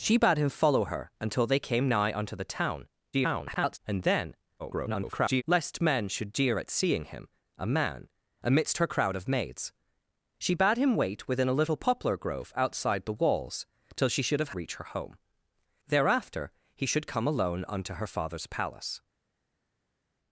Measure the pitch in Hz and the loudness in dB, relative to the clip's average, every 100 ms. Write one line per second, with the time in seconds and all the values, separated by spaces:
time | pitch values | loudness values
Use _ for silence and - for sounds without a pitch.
0 | - 220 214 151 147 - 156 131 87 76 | 4 4 6 4 2 4 4 4 2 -4
1 | 64 _ 110 - 117 135 - 120 135 110 | -6 _ -2 0 2 2 2 0 2 4
2 | 104 76 104 92 95 - 165 76 - _ | 2 0 -4 -6 -8 -4 -4 -4 -10 _
3 | _ 135 135 113 71 - 151 - - 98 | _ 0 2 0 -4 -2 -4 -4 -2 0
4 | 170 190 82 - _ _ 76 82 71 101 | 2 0 -2 -10 _ _ -6 -4 -2 -2
5 | - - 123 131 139 170 - - 165 131 | -4 0 2 2 2 0 0 -2 0 2
6 | 101 - 104 135 131 101 - - 190 98 | -2 -4 -4 0 2 0 -2 -2 0 0
7 | 73 58 - _ _ - 95 151 120 64 | -2 -12 -14 _ _ -6 -2 0 -2 -4
8 | - _ _ _ 123 139 156 - 170 - | -14 _ _ _ 2 2 2 -2 0 0
9 | 104 92 101 135 73 62 - _ _ _ | 0 -2 -2 -2 -2 -8 -12 _ _ _
10 | _ _ _ _ - 175 190 233 277 196 | _ _ _ _ -2 4 4 4 4 4
11 | 98 107 - 127 127 131 156 151 - 247 | 2 -2 -2 2 4 4 2 2 2 2
12 | 127 95 87 69 69 - 127 - 113 101 | 0 0 -2 -4 -6 -2 -2 0 0 0
13 | 101 107 165 90 64 - - _ _ - | -2 0 2 2 -2 -10 -12 _ _ 0
14 | 127 - 127 139 147 92 80 - - 95 | 0 2 0 0 0 -4 -8 -10 -8 -8
15 | 65 - _ _ _ _ _ _ - 147 | -8 -14 _ _ _ _ _ _ -2 2
16 | 147 247 - - 71 _ _ _ 131 151 | 2 0 -2 -6 -6 _ _ _ -2 -2
17 | - 120 123 143 90 87 90 98 92 87 | -2 -2 0 2 0 0 -4 -6 -6 -6
18 | 107 - 80 82 - - 90 - - - | -4 -4 -4 -6 -8 -4 -4 -6 -12 -12
19 | _ _ _ _ _ _ _ _ _ _ | _ _ _ _ _ _ _ _ _ _
20 | _ _ _ | _ _ _